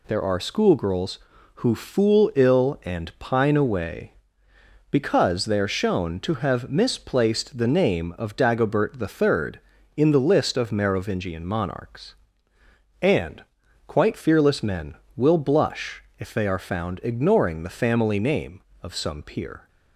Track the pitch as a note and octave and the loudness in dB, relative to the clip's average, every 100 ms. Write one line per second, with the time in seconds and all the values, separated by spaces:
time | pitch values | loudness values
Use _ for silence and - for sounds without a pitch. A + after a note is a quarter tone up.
0 | - A2 F#2+ F2+ - - G#3+ C#3+ G2 F#2 | -4 -4 -2 -4 -4 2 4 4 2 -2
1 | F#2 - _ _ _ - B2 A2 - - | -4 -10 _ _ _ -2 -2 -2 -4 0
2 | G3+ G#3 G#3 C#3 B2+ B2+ B2+ D3 F2+ F2 | 4 6 4 4 6 6 2 -2 -8 -6
3 | E2+ _ - B2+ C#3+ D3 C3+ F#2+ E2 - | -8 _ -4 0 2 2 2 0 -4 -8
4 | - _ _ _ _ _ _ - _ C#3+ | -14 _ _ _ _ _ _ -20 _ -4
5 | - C4+ B2 F2+ A2 G#2 G2 - A#3 D3 | 0 2 2 0 0 0 0 -2 0 0
6 | E2+ F2 - C3 C#3 B2 B2 C#3+ B3+ - | -2 -4 -4 -2 0 -2 -2 0 0 -2
7 | - C3 A2+ A2+ - A#2+ A#2 E3 D3 E2+ | -2 2 2 0 -6 -2 0 2 2 0
8 | E2+ E2+ A2 - B2 A#2 A2 G#2+ G#2+ B2 | -4 -6 -8 0 0 2 0 0 -2 -4
9 | G2+ - G#3 A2 B1+ - _ _ _ - | -10 -2 0 0 -2 -10 _ _ _ 0
10 | D3+ C#3+ C#3 F#3 - C3+ A2 G#2 G2+ F#2+ | 2 4 4 2 2 -4 -2 0 0 0
11 | F#2+ F#2 F#2 D#2+ F2 A2 G2 - - - | -2 -6 -6 -10 -6 -4 -4 -8 -16 -20
12 | - _ _ _ _ _ _ _ _ _ | -20 _ _ _ _ _ _ _ _ _
13 | F#3 E3 E2 - - _ _ _ - - | 2 2 -2 -14 -20 _ _ _ -2 2
14 | D3 - - D#3+ C#3+ C3 G#2+ F2+ D2+ - | 2 0 2 4 4 2 -4 -4 -8 -16
15 | _ - C3 E3+ C#3 D3 A#2 - - - | _ 0 2 2 2 2 0 -4 -12 -14
16 | _ _ - A#2 G2+ F#2+ - F#2 F2 F2+ | _ _ -8 -4 -2 -2 -4 -6 -4 -6
17 | A#2+ A#2 D#3 A3 G#2 D#2+ F2 - A#2+ A#2 | -6 -2 2 2 2 -4 -10 -2 0 2
18 | A2 G2+ A2+ C3+ D2 F#2 _ _ F2 - | 0 0 0 -2 -6 -16 _ _ -12 -8
19 | - D2+ - - - - _ _ _ | -8 -8 -10 -10 -10 -14 _ _ _